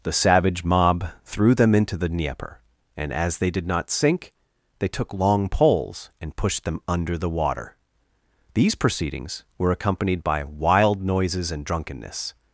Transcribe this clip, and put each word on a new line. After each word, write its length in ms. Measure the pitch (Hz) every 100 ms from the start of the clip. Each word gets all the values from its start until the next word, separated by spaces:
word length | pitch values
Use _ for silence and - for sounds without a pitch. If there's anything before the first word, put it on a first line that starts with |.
The 80 | 82
savage 520 | - 98 90 92 87
mob 420 | 85 90 87 87 87 -
threw 300 | - - 107
them 220 | 127 113
into 200 | 107 104
the 140 | 85 85
Dnieper 500 | 85 73 67 - - _ _ _ -
and, 160 | 76
as 240 | 67 87 82
they 140 | 92
did 160 | 92 87
not 240 | 87 -
sink, 420 | - 147 180 - _ _ _ _ _
they 80 | 98
took 240 | - -
long 380 | 95 95 104 98
poles 600 | - 151 92 50 - - _
and 140 | 78 -
pushed 280 | 98 -
them 160 | - 80 -
under 300 | 87 82 85
the 120 | 87
water. 460 | 82 76 65 58 _ _ _ _ _ _ _ _
These 220 | - 190 -
proceedings 680 | 120 - 76 69 64 - _ _
were 140 | 90
accompanied 520 | 87 104 92 98 90
by 200 | 80 76
wild 580 | 71 76 80 95 107 101
noises 500 | 95 95 92 90 82
and 140 | 76 73
drunkenness. 680 | 85 - 67 53 - - _ _